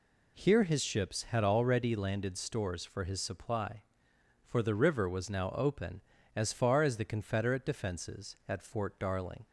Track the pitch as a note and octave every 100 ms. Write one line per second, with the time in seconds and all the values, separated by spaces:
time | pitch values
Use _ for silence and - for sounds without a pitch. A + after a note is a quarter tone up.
0 | _ _ _ - - A3 F3+ D3 - A2
1 | F#2+ - - A#2 G2+ G#2+ B2 B2 A#2+ A2
2 | G2 G2+ G2 F#2 - A#2 G2+ F2 - -
3 | F#2+ F#2+ - F#2+ - A#2 G#2 G#2+ _ _
4 | _ _ _ _ _ B2 A2 G#2 D#3+ C3+
5 | F#2 F#2 F2+ G2 F#2+ - C#3+ - F2 F#2+
6 | _ _ _ - A2+ - B2 C#3 D3+ A2
7 | G#2+ G#2+ - A2 A#2 C3 - B2 G2 F2
8 | - G2 G2 - - G2+ - A2 G2 -
9 | G2 F#2+ F2+ E2+ -